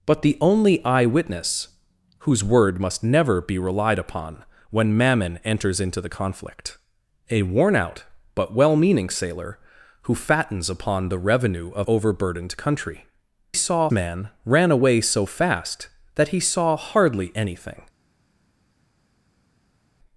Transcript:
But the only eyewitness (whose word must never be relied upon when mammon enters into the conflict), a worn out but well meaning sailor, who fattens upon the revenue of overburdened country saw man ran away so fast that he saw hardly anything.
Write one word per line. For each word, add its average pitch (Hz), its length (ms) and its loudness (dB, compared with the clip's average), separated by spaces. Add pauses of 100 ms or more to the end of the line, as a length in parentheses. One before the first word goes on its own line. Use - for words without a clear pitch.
But 151 160 2
the 143 200 2
only 202 420 4
eyewitness 123 840 0 (520)
(whose 120 240 0
word 101 360 4
must 92 240 -4
never 123 360 2
be 92 200 -4
relied 101 400 0
upon 80 460 -10 (260)
when 107 260 2
mammon 113 460 2
enters 104 360 -2
into 92 220 -4
the 87 80 -10
conflict), - 720 -10 (500)
a 110 140 2
worn 131 320 2
out 87 300 -4 (280)
but 95 200 -4
well 147 220 4
meaning 151 360 2
sailor, 87 480 -8 (440)
who 120 120 0
fattens 107 560 -2
upon 92 380 -4
the 92 100 -2
revenue 95 540 -2
of 101 140 -4
overburdened 95 720 -2
country - 480 -6 (460)
saw 165 400 -2
man 92 380 -4 (160)
ran 160 260 4
away 123 300 4
so 107 240 -2
fast - 640 -4 (260)
that 151 140 0
he 185 100 -2
saw 165 380 -2
hardly 113 580 0
anything. 101 480 -6 (2250)